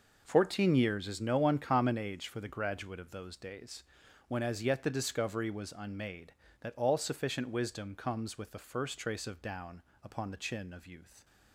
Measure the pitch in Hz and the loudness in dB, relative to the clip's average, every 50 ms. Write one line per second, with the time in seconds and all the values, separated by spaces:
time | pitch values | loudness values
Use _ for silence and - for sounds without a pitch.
0 | _ _ _ _ _ - - 160 190 185 - - 196 185 156 131 120 110 104 101 | _ _ _ _ _ 6 6 6 6 6 4 4 6 8 8 8 6 6 4 0
1 | 90 101 101 95 113 113 123 139 147 147 147 143 - - 135 123 123 123 120 113 | -2 -4 -4 -2 0 2 2 4 6 4 4 2 2 4 4 6 6 6 2 2
2 | 107 101 95 87 - - - 110 104 101 - 110 107 101 98 92 101 95 95 87 | -2 -4 -6 -6 -10 -8 -8 -8 -8 -8 -4 -2 -2 -2 -2 -4 -6 -10 -10 -10
3 | 90 82 - 98 92 90 87 - - 92 98 98 - 123 - - - _ - - | -10 -10 -10 -10 -10 -10 -12 -12 -10 -12 -10 -12 -12 -14 -14 -16 -16 _ -20 -20
4 | - - - - _ _ 123 120 117 120 117 101 110 127 135 135 - 151 131 135 | -20 -20 -20 -20 _ _ -2 0 0 0 0 0 2 2 2 2 2 0 0 0
5 | 127 - - 120 113 110 98 113 113 110 101 104 101 95 - 101 104 101 98 98 | -2 0 0 0 0 0 0 -2 -2 -2 -2 -4 -6 -8 -8 -8 -8 -6 -6 -4
6 | 107 104 90 85 82 82 - _ - - - _ - 120 - - 120 123 151 151 | -6 -6 -8 -10 -14 -18 -20 _ -20 -20 -20 _ -8 -8 -2 2 4 4 4 4
7 | - - 139 - - 131 - - 123 123 110 120 120 117 - 110 104 101 95 - | 2 -4 -2 0 0 -2 0 -2 -4 0 0 0 0 0 -2 -6 -6 -6 -8 -4
8 | - 127 117 110 113 107 - - 104 - - 107 - - - 120 139 139 - - | -2 -2 0 0 -2 -4 -6 -8 -10 -10 -10 -14 -14 -6 -4 -4 -4 -4 -6 -4
9 | - 117 107 101 - 117 95 82 - 107 95 92 87 87 87 87 _ _ _ _ | -4 -4 -2 -2 -6 -8 -8 -8 -8 -8 -6 -6 -8 -10 -12 -14 _ _ _ _
10 | - 104 - - 107 101 95 95 - - 120 107 95 90 90 87 - 92 87 80 | -18 -8 -6 -4 -4 -4 -6 -6 -6 -4 -4 -4 -6 -8 -10 -12 -14 -14 -16 -16
11 | - - - - - _ _ _ _ _ | -16 -20 -20 -20 -20 _ _ _ _ _